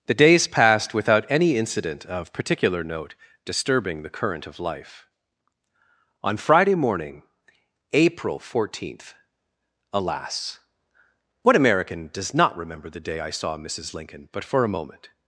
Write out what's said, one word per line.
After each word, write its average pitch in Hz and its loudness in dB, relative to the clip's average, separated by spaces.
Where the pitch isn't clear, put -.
The 123 -2
days 160 8
passed 110 4
without 110 4
any 156 4
incident 98 -4
of 90 -8
particular 92 0
note 80 -8
disturbing 95 -2
the 78 -12
current 87 -6
of 78 -16
life. 82 -8
On 101 -2
Friday 190 4
morning, 90 -2
April 143 2
fourteenth - -6
alas! 85 -6
what 247 6
American 92 0
does 95 -8
not 156 2
remember 82 -12
the 85 -14
day 80 -8
I 78 -8
saw 80 -6
Missus 78 -12
Lincoln 78 -16
but 101 -10
for 135 0
a 113 0
moment. 82 -8